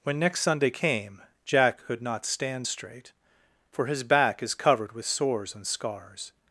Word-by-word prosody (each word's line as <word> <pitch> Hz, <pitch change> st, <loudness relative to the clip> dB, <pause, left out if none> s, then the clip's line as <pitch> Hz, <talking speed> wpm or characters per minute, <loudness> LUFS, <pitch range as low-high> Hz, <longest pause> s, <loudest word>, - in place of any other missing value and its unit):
When 145 Hz, 0 st, -2 dB
next 175 Hz, +2 st, +1 dB
Sunday 150 Hz, -6 st, +3 dB
came, 105 Hz, -, -2 dB, 0.2 s
Jack -, -, +5 dB
could 120 Hz, 0 st, -6 dB
not 115 Hz, -3 st, -5 dB
stand 130 Hz, -3 st, -3 dB
straight, 120 Hz, +1 st, -7 dB, 0.6 s
for -, -, -3 dB
his 145 Hz, -3 st, -3 dB
back 145 Hz, 0 st, +4 dB
is 115 Hz, -, -1 dB
covered 125 Hz, -8 st, +2 dB
with 115 Hz, -1 st, -9 dB
sores 120 Hz, -10 st, -1 dB
and 105 Hz, -2 st, -18 dB
scars. -, -, -6 dB
125 Hz, 165 wpm, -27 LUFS, 115-145 Hz, 0.6 s, Jack